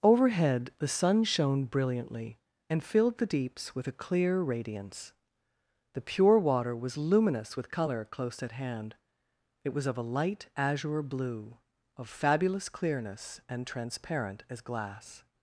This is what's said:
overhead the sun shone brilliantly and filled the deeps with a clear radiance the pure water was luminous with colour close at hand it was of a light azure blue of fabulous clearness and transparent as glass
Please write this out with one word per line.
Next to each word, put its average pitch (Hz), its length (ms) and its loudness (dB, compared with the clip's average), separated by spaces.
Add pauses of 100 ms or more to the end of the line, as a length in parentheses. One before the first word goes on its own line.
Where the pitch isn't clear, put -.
overhead 196 760 6
the 147 80 -2
sun 196 360 4
shone 139 420 2
brilliantly 120 760 -4 (320)
and 160 120 0
filled 226 360 4
the 226 80 2
deeps - 480 -4
with 127 120 -4
a 135 40 -2
clear 180 500 0
radiance 110 720 -6 (800)
the 135 80 -6
pure 202 380 6
water 123 360 2
was 120 220 -6
luminous 160 640 2
with - 160 -8
colour 131 320 -2
close - 360 -8
at 117 120 -6
hand 117 420 -8 (680)
it 139 60 -2
was 139 160 -2
of 123 100 -2
a 117 120 -4
light 160 380 -2 (100)
azure 147 460 -2
blue 120 540 -6 (400)
of 117 120 -12
fabulous 175 600 2
clearness 123 800 -6
and 123 180 -6
transparent 117 800 -6
as 123 120 -10
glass 107 640 -8 (180)